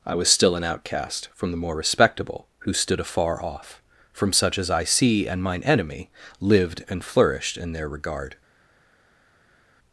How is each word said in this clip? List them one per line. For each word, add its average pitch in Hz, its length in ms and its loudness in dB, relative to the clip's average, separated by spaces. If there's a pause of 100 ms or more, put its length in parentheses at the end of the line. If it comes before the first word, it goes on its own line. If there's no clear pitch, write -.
I 82 100 -4
was 87 140 0
still 92 260 4
an 85 80 -4
outcast - 720 -6
from 92 160 -4
the 87 60 -6
more 85 180 -4
respectable, - 720 0 (120)
who 98 140 -4
stood - 260 0
afar 85 440 -2
off - 380 -10 (300)
from 98 220 0
such - 260 2
as 87 100 -4
I; 85 140 0
see 107 440 2
and 92 140 -4
mine 90 220 -2
enemy 90 460 0 (300)
lived 92 500 4
and 92 140 -6
flourished 76 540 2
in 85 140 -6
their 80 160 -6
regard. 73 480 -8 (1600)